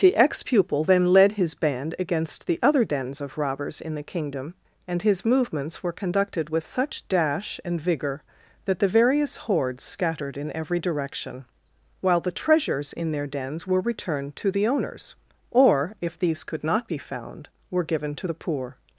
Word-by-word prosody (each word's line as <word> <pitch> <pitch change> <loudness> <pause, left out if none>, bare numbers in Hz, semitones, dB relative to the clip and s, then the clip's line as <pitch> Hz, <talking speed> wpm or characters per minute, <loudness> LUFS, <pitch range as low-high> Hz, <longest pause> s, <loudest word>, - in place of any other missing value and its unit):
The 370 -1 +8
ex 265 +5 +5
pupil 185 - +2
then 180 +1 +5
led 195 +2 +8
his 180 -6 0
band 150 0 -1
against 165 -4 -2
the 165 - 0
other 275 -1 +5
dens 135 -2 -3
of 140 +1 -8
robbers 145 +1 -3
in 160 -1 -5
the 150 - -5
kingdom, 145 -2 -5 0.3
and 175 -1 -2
his 205 -1 +2
movements 225 - 0
were 175 +2 -4
conducted 185 -4 -1
with 160 0 -1
such 260 +3 -3
dash 170 +1 0
and 175 -2 -2
vigor 145 -4 -1 0.4
that 190 -3 0
the 200 - +3
various 255 +8 +4
hordes 130 - -1
scattered 150 -6 -2
in 145 +2 -5
every 160 +2 -2
direction, 140 -5 -4 0.5
while 180 -2 +3
the 180 - -2
treasures 225 - +2
in 165 -1 -3
their 145 -1 -2
dens 145 +4 -6
were 185 0 +3
returned 155 -11 -3
to 195 - 0
the 200 +2 +1
owners, 275 +4 -2 0.3
or, 215 - +5
if 170 -1 -5
these 165 -3 0
could 155 - -7
not 215 +9 +1
be - - -4
found, - - -10 0.2
were 180 -1 +1
given 150 -2 -2
to - - -4
the 165 -3 -2
poor. 135 -6 -5
170 Hz, 180 wpm, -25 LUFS, 145-195 Hz, 0.5 s, The